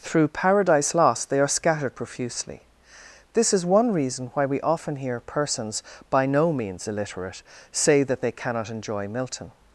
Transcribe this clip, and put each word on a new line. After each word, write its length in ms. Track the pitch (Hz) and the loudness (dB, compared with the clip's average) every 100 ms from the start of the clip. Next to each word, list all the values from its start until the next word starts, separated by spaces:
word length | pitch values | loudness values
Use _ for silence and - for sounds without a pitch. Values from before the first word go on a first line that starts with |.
Through 280 | - 165 151 | 0 2 2
"Paradise 640 | - 185 202 180 147 147 | 2 2 4 4 2 2
Lost" 340 | 170 147 117 - | 4 4 4 -2
they 100 | 139 | 0
are 80 | 139 | 2
scattered 480 | - 170 156 135 | 2 0 0 -4
profusely. 720 | - 120 - 120 - - 71 _ _ _ - - - _ | -6 -12 -6 -6 -6 -10 -14 _ _ _ -20 -20 -20 _
This 200 | 220 226 | 0 2
is 120 | 202 | 2
one 260 | 175 196 240 | 4 4 4
reason 400 | 185 131 127 123 | 2 0 -4 -6
why 120 | - | -2
we 160 | 139 139 | 0 0
often 360 | - 160 - 139 | 0 -2 -2 -6
hear 220 | 135 120 | -6 -6
persons 640 | - 147 147 - 107 - - - - | -4 -4 -2 -4 -6 -8 -10 -20 0
by 180 | 135 135 | 0 2
no 240 | 139 170 | 2 2
means 360 | 143 104 90 - | 0 -4 -6 -6
illiterate 540 | 104 101 - 92 - - - - | -4 -6 -8 -10 -12 -20 -20 -10
say 320 | - - 143 | 0 4 4
that 180 | 135 127 | 4 0
they 120 | 123 | -2
cannot 380 | - 131 117 110 | -4 -6 -4 -6
enjoy 380 | 113 104 104 101 | -8 -6 -6 -6
Milton. 440 | 117 127 - 85 _ _ | -6 -6 -8 -14 _ _